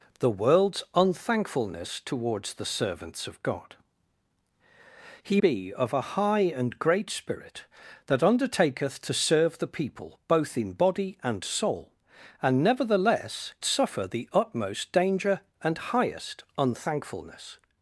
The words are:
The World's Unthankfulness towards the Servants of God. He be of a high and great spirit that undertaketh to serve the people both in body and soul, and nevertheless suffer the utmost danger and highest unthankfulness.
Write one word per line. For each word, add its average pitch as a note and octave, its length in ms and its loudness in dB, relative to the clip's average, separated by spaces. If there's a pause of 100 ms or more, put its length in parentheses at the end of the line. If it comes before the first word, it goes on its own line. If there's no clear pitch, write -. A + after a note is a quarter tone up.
(180)
The C3 100 4
World's D3 540 4 (100)
Unthankfulness F3 1040 0
towards A#2 540 -4
the G#2 120 -8
Servants E2+ 640 -4
of F#2+ 160 -14
God. - 320 -6 (1500)
He G3 180 4
be G2 340 2
of B2 180 0
a C3+ 100 0
high G#3 380 0
and C3 380 0
great F3 320 2
spirit - 540 -10 (420)
that C3+ 160 2
undertaketh F#3 800 2
to - 120 -4
serve D#3+ 440 2
the - 80 -2
people - 600 -8
both D#3 280 2
in G#2 180 -2
body F#3 480 0
and G#2+ 220 -2
soul, - 480 -4 (500)
and C3 200 4
nevertheless G#3+ 920 0 (100)
suffer - 420 0
the A#2 260 -6
utmost A#2 600 -2
danger F#3+ 480 2 (220)
and D#3+ 160 0
highest - 640 -4 (120)
unthankfulness. - 1040 -4 (240)